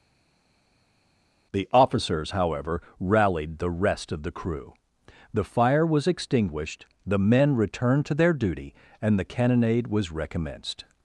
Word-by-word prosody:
The 95 Hz, -1 st, -3 dB
officers, 80 Hz, +1 st, +3 dB
however, 85 Hz, -3 st, -2 dB, 0.2 s
rallied 90 Hz, -6 st, +1 dB
the 90 Hz, +1 st, -3 dB
rest 90 Hz, +4 st, -2 dB
of 80 Hz, -5 st, -7 dB
the -, -, -6 dB
crew. -, -, -9 dB, 0.6 s
The -, -, -1 dB
fire 135 Hz, +7 st, +3 dB
was 150 Hz, -1 st, +1 dB
extinguished, 100 Hz, -, -2 dB, 0.2 s
the 100 Hz, +2 st, 0 dB
men 125 Hz, +8 st, +4 dB
returned 125 Hz, +6 st, +1 dB
to 155 Hz, -, -2 dB
their 170 Hz, +3 st, +4 dB
duty, 80 Hz, -, -4 dB, 0.3 s
and 105 Hz, -1 st, +2 dB
the 90 Hz, -, -2 dB
cannonade 120 Hz, 0 st, +1 dB
was 105 Hz, -5 st, -2 dB
recommenced. 80 Hz, -1 st, -7 dB
100 Hz, 130 wpm, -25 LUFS, 85-125 Hz, 0.6 s, men